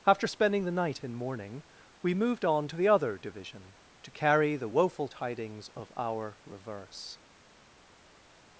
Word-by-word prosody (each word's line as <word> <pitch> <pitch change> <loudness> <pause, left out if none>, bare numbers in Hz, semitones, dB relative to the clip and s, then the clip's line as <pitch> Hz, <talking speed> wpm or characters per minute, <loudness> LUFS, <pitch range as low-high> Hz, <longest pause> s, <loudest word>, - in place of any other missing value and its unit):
After 195 +3 +6
spending 205 -3 +2
the 175 - -2
night 165 -6 -2
in 130 -3 -8
mourning, 120 0 -8 0.4
we 180 -1 +1
moved 230 +2 0
on 150 -4 +2
to 160 - -9
the 180 +4 +3
other 200 - +4
division, 95 -1 -13 0.3
to - - -16
carry 150 0 +4
the 130 -6 -6
woeful 150 - +1
tidings 115 -4 -8
of 115 - -13
our 110 -3 -5
reverse. 100 -1 -13
135 Hz, 145 wpm, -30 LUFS, 110-180 Hz, 0.4 s, After